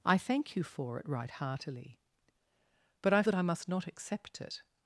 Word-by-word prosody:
I 180 +1 +8
thank 260 - 0
you 180 - +1
for 130 -6 -6
it - - -13
right 125 -5 -3
heartily, 135 -2 -6 1.0
but 195 - +6
I 205 +1 +9
that 215 -2 +4
I 180 - +3
must 170 +2 0
not 185 0 -1
accept 205 +3 -7
it. 425 - -8
180 Hz, 185 wpm, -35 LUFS, 135-195 Hz, 1.0 s, I